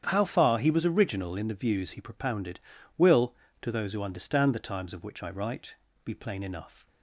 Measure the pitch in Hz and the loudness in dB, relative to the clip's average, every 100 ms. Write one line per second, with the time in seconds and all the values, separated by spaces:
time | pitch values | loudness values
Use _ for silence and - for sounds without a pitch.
0 | - 202 196 - 139 117 143 156 170 170 | 0 0 2 4 4 4 2 2 2 2
1 | 202 101 90 92 110 101 120 98 87 - | 2 0 -4 -4 -4 -2 0 0 -2 -10
2 | - - 135 107 87 - - - - - | -14 -6 -4 -4 -6 -10 -18 -20 -20 4
3 | 180 135 123 _ _ _ - 113 104 104 | 6 6 4 _ _ _ -4 -2 -4 -4
4 | 101 92 - 143 139 110 - 98 90 90 | -4 -6 -2 2 2 0 -4 -6 -6 -10
5 | 104 - 87 92 107 127 - - _ _ | -10 -10 -10 -6 -6 -6 -12 -20 _ _
6 | - 104 113 98 95 90 - - _ _ | -12 -10 -8 -6 -6 -8 -12 -20 _ _